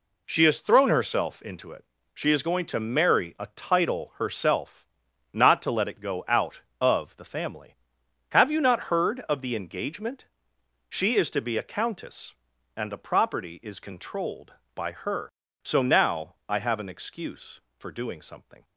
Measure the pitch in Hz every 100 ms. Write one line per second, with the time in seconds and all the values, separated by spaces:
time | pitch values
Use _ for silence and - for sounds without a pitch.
0 | _ _ - - 160 156 - 240 269 147
1 | 107 104 82 - 110 90 87 78 _ _
2 | _ - 147 151 165 180 180 120 110 131
3 | 175 123 85 - 107 - - 180 160 101
4 | - - 107 - 156 117 71 - _ _
5 | _ _ _ 110 127 165 147 113 104 95
6 | 101 90 - 117 82 - _ _ 127 95
7 | 76 - - 147 165 78 69 _ _ _
8 | _ _ _ - 254 311 269 240 - 170
9 | 175 240 - 143 127 113 90 92 123 170
10 | 214 269 - _ _ _ _ _ _ -
11 | 202 240 160 147 120 110 - - 233 202
12 | - - - _ _ _ _ - 110 98
13 | - 185 214 127 90 85 110 101 - 90
14 | - 196 160 78 - - _ - 87 87
15 | - 180 71 _ _ _ - 147 127 170
16 | 147 82 87 _ - 104 120 107 98 87
17 | - - 156 71 - - _ _ 95 80
18 | 123 82 - 80 _ - _